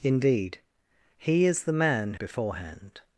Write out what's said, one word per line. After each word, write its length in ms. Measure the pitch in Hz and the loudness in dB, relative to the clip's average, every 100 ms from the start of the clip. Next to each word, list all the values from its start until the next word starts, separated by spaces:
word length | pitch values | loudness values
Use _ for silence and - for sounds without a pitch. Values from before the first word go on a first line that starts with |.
Indeed, 560 | 139 131 135 120 92 - _ _ _ _ _ _ | 2 2 2 2 -2 -10 _ _ _ _ _ _
he 280 | - 170 | 0 4
is 200 | 180 170 | 4 2
the 80 | - | -2
man 420 | 156 160 120 104 101 | 2 2 2 -2 -6
beforehand. 840 | 95 - 107 90 82 78 98 - _ | -8 -4 -4 -6 -10 -14 -18 -20 _